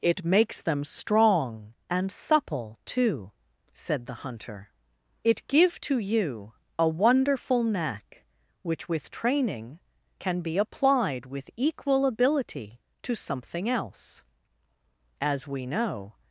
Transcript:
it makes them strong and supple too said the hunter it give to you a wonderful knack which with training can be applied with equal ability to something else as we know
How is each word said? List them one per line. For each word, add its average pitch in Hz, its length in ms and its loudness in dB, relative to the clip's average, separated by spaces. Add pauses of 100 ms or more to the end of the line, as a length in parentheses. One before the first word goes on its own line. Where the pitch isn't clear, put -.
it 170 240 0
makes 190 360 2
them 147 220 0
strong 143 880 0 (160)
and 185 220 0
supple 127 760 -2
too 156 460 -2 (420)
said 131 320 -4
the 120 200 -10
hunter 107 460 -10 (520)
it 226 240 2
give 339 340 4
to 269 180 0
you 170 540 -2 (260)
a 165 80 4
wonderful 247 760 2
knack 196 640 -4 (380)
which 165 260 -4
with 165 220 -2
training 175 680 -2 (400)
can 180 220 -2
be 160 160 -2
applied 208 680 2
with 131 300 -8
equal 269 500 0
ability 240 720 0 (240)
to 240 120 -2
something 170 540 -4
else - 540 -4 (960)
as 143 280 0
we 135 180 -6
know 131 480 -4 (180)